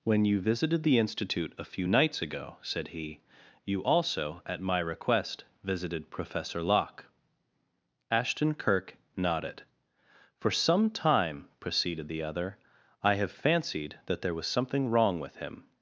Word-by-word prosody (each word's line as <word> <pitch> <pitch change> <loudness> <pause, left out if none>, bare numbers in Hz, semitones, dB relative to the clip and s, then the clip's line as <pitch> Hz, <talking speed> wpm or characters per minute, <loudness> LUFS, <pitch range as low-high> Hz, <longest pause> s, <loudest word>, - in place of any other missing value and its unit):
"When 105 -1 +4
you 105 -1 +3
visited 135 - +1
the 150 -5 +5
institute 105 -7 0
a - - -5
few 90 - -4
nights 150 - +4
ago," 80 - -6
said - - -3
he, 80 -2 -8 0.5
"you 100 -1 -2
also, 90 - +1
at 90 0 -5
my 90 -1 +1
request, 85 -1 -1 0.2
visited 90 -4 -4
Professor - - -5
Locke." - - +1 1.0
Ashton 125 +7 +2
Kirk 95 -9 0 0.2
nodded. 85 -4 -2 0.8
"For - - +2
some 200 +7 +4
time," 95 - +2
proceeded 80 -3 -1
the 80 +1 -5
other, 85 +5 -4 0.4
"I 105 0 +5
have 100 -2 -1
fancied 155 - 0
that - - -2
there 90 -2 -1
was 80 - -4
something 130 +1 0
wrong 115 -6 +4
with 70 -3 -9
him. - - -9
95 Hz, 145 wpm, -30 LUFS, 85-125 Hz, 1.0 s, the